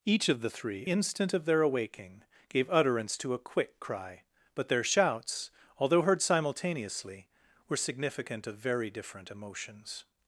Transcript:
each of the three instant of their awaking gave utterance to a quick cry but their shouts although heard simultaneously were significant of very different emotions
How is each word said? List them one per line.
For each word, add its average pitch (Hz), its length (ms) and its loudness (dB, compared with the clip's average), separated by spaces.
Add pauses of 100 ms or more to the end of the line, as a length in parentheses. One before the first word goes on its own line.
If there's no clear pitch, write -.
each 214 240 4
of 123 120 2
the 113 80 -2
three 107 400 -6
instant 190 440 0
of 175 120 0
their 160 160 4
awaking 110 600 0 (260)
gave 131 200 2
utterance 127 480 2
to 131 160 -4
a 123 60 -4
quick - 400 -2
cry 95 440 -10 (300)
but 135 140 -4
their 120 160 4
shouts - 680 0 (280)
although 160 260 6
heard 190 180 4
simultaneously 139 1040 -2 (400)
were 151 80 -2
significant 131 720 -6
of 104 120 -10
very 117 320 -2
different 98 420 -12
emotions 104 760 -14 (220)